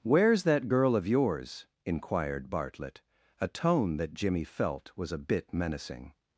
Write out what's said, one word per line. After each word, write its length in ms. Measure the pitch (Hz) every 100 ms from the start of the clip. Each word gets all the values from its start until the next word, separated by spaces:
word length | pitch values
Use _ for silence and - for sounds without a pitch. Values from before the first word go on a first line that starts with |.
"Where's 400 | 110 151 220 220
that 260 | 170 147 117
girl 280 | 127 131
of 120 | 113 90
yours?" 600 | 123 123 73 64 - - _
inquired 640 | - 80 - 92 73 69 65
Bartlett 520 | 90 69 - 69 - _ _ _ _
a 60 | 95
tone 500 | - 170 170 98 78
that 180 | 80
Jimmy 300 | - 98 90
felt 460 | 80 - 95 69 - -
was 160 | 82
a 60 | 82
bit 340 | 73 98 -
menacing. 600 | 85 85 73 - 64 73 _ _